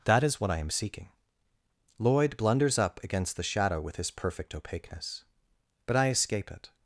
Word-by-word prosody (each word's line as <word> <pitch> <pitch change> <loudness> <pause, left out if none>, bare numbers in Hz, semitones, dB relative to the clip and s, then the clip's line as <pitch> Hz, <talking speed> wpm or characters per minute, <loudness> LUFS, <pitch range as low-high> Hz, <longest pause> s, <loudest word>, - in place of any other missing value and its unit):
"That - - +6
is 145 -7 +1
what 100 -2 0
I 85 - 0
am 80 0 -6
seeking. 105 +2 -3 0.9
Lloyd 140 +5 +4
blunders 125 +3 +3
up 100 -5 +1
against 95 -2 -3
the 90 - -5
shadow 95 -2 +1
with 75 -1 -9
his - - -2
perfect - - -7
opaqueness. - - -9 0.6
But 120 - 0
I 130 0 +5
escape 110 -5 +1
it. - - -17
110 Hz, 175 wpm, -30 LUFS, 90-130 Hz, 0.9 s, That